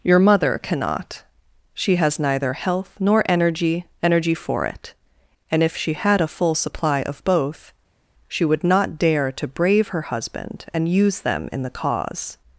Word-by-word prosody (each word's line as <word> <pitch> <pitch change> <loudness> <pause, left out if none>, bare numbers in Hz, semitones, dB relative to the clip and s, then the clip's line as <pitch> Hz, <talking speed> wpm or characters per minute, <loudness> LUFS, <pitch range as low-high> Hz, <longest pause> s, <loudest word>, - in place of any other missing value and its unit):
Your 180 0 +6
mother 200 +2 +5
cannot. - - -4 0.5
She 185 -3 +1
has 150 -3 +1
neither 135 -2 0
health 185 +5 -3
nor 210 +3 +4
energy 170 0 +1 0.2
energy 170 -1 +3
for 165 - -3
it; - - -9 0.6
and 160 0 +3
if 165 0 +1
she 160 - -1
had 205 +4 +2
a 165 - +2
full 160 +1 -1
supply 150 -3 0
of 140 +1 -8
both, 160 -5 -1 0.5
she - - -1
would 155 -1 +1
not 180 -2 +2
dare 150 -5 +2
to - - -6
brave 195 - +2
her 170 -4 -4
husband 115 -6 -7
and 165 0 -1
use 195 +2 +2
them - - -2
in 135 - -5
the 130 - -5
cause. - - -4
165 Hz, 165 wpm, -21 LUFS, 155-185 Hz, 0.6 s, Your